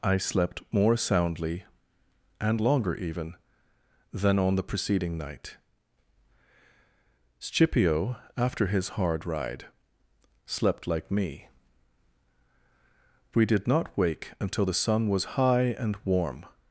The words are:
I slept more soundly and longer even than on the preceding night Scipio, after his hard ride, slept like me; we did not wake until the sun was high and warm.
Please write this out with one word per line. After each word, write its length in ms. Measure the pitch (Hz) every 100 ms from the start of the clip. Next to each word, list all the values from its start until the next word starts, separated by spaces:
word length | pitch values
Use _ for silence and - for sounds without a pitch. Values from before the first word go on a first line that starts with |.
I 140 | 104 95
slept 440 | - 98 87 - -
more 260 | 107 107 117
soundly 680 | - 92 87 82 80 87 - _ _ _ _ _ _ _
and 200 | 110 110
longer 360 | 110 143 98
even 420 | - 85 82 82 - _ _ _ _ _ _ _
than 260 | 95 101 98
on 180 | 95 95
the 80 |
preceding 540 | 92 101 - 98 87 82
night 400 | 73 71 - - _ _ _ _ _ _ _ _ _ _ _ _ _ _ _ _ _ _
Scipio, 800 | - - 160 131 90 78 104 123 - -
after 300 | 123 - 95
his 240 | 98 90
hard 360 | - 90 82 85
ride, 400 | 78 62 64 - _ _ _ _ _ _ _ -
slept 400 | - 104 - -
like 240 | 82 -
me; 380 | 101 90 69 - _ _ _ _ _ _ _ _ _ _ _ _ _ _ _ _ _ _
we 120 | 117 110
did 200 | 104 120
not 300 | 147 180 -
wake 360 | 87 76 - -
until 260 | 98 -
the 80 | 95
sun 360 | 87 - 110 110
was 280 | 98 - -
high 380 | 131 123 123
and 220 | - 113 101
warm. 420 | 95 92 80 65 - _ _